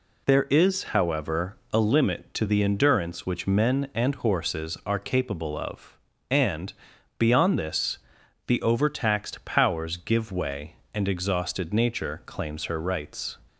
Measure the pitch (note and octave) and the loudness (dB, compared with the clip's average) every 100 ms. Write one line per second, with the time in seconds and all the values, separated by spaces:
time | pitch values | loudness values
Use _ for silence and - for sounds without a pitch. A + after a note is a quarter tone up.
0 | _ _ - C3+ - D3 F#3+ F#3 - G#2+ | _ _ 4 4 4 4 4 0 -2 0
1 | F2 D#2 D#2 D#2+ F#2 - _ A2+ G#2+ C#3+ | 2 0 -2 -2 -2 -6 _ 2 4 4
2 | A2+ F2 - - G#2 G#2 G2+ G2+ C#3 A#2 | 2 -2 -8 -4 2 2 2 4 2 2
3 | E2+ - - F2+ - G2 A#2 C3+ C#3 A#2 | -2 -6 -6 -2 2 2 2 0 -2 -2
4 | B2+ C#3 A#2 F2+ D#2+ D#2+ D#2+ - - G2+ | -2 0 0 0 -2 -6 -6 -8 -4 -4
5 | - B2+ B2 F2 D#2 D2 D#2 - - _ | 0 -2 0 -4 -4 -4 -6 -8 -18 _
6 | _ _ _ C#3+ A#2 D#2 F#2+ - - - | _ _ _ 0 0 -2 -8 -12 -20 -20
7 | _ _ A#2 B2 F#3 C#3 D#2 - - - | _ _ 4 4 4 2 -2 -4 -6 -8
8 | _ _ _ _ - A#2+ A2 A#2 D3 - | _ _ _ _ -2 0 2 2 0 0
9 | A2+ G#2 - - - - A#2+ E2 D#2+ F2 | 0 0 -4 -14 -2 2 2 0 -4 -8
10 | - A2+ A2 F2+ D2+ C#2 D#2 - _ G#2 | 0 0 0 -2 -2 -4 -10 -16 _ -2
11 | G2 F#2 F2+ F2+ F2 - E2+ G#2 A#2+ - | -2 0 0 0 -2 -4 -2 0 0 -2
12 | D2 D2+ - - D#2+ D#2 - D#2+ E2+ F2 | -6 -6 -10 -6 -6 -6 -4 -4 -2 -4
13 | D2 - - - - | -6 -10 -12 -12 -20